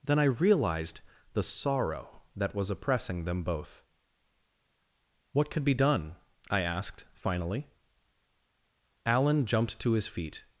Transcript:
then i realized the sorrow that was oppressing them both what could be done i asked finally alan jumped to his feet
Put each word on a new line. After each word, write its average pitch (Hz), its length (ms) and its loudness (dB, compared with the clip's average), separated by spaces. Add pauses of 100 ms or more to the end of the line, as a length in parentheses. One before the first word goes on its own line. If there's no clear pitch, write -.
then 147 160 2
i 151 60 4
realized 123 760 2 (320)
the 101 100 0
sorrow 101 800 -2 (120)
that 101 200 -4
was 98 140 -2
oppressing 95 560 -2
them 87 180 -2
both 80 400 -6 (1500)
what 147 200 0
could 147 120 -2
be 139 100 2
done 120 420 0 (340)
i 101 120 0
asked 87 520 -4
finally 90 540 -4 (1400)
alan 135 400 2
jumped 113 340 0
to 117 140 0
his 110 140 2
feet - 380 -8 (160)